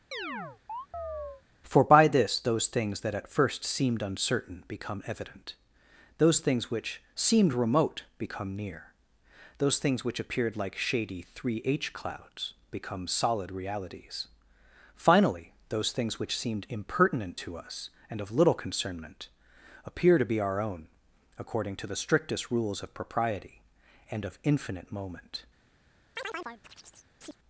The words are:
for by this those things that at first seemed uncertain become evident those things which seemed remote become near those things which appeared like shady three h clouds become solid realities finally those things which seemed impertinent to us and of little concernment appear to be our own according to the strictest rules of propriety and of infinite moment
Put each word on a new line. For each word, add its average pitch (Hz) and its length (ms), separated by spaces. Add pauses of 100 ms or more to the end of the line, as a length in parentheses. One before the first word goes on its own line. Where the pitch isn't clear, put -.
(1600)
for 139 180
by 151 240
this 135 320
those 113 280
things 104 340
that 104 140
at 95 120
first - 380
seemed 120 380
uncertain 98 680
become 104 380
evident - 480 (640)
those 160 200
things 127 320
which - 300 (140)
seemed 202 380
remote 123 500 (160)
become 98 360
near 98 380 (640)
those 143 220
things 131 260
which 120 140
appeared 113 360
like 101 220
shady 98 460
three - 420
h 143 260
clouds - 600 (160)
become 95 380
solid 104 440
realities 95 760 (680)
finally 165 580 (160)
those 110 220
things 113 280
which - 180
seemed 110 320
impertinent 110 680
to 85 200
us - 340 (200)
and 110 100
of 101 120
little 147 220
concernment 85 720 (560)
appear 175 340
to 120 60
be 107 160
our 98 200
own 90 280 (500)
according 101 380
to - 100
the 95 100
strictest - 540
rules 113 320
of - 100
propriety - 680 (480)
and 107 140
of 92 180
infinite 123 480
moment 95 540 (2000)